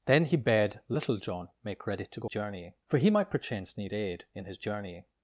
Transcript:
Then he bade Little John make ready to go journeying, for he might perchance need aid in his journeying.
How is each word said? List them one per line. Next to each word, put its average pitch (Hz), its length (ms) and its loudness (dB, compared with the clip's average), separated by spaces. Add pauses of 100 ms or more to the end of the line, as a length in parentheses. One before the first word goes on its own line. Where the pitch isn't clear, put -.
Then 151 200 6
he 156 100 4
bade 110 520 4
Little 120 300 0
John 90 320 -6 (140)
make 101 220 -8
ready 98 220 -4
to - 140 -10
go 110 100 -6
journeying, 101 500 -6 (100)
for 147 120 2
he 165 120 6
might 208 220 2
perchance 104 440 -4
need 101 160 -6
aid 98 340 -4 (100)
in 95 100 -8
his 95 100 -10
journeying. 98 500 -8 (180)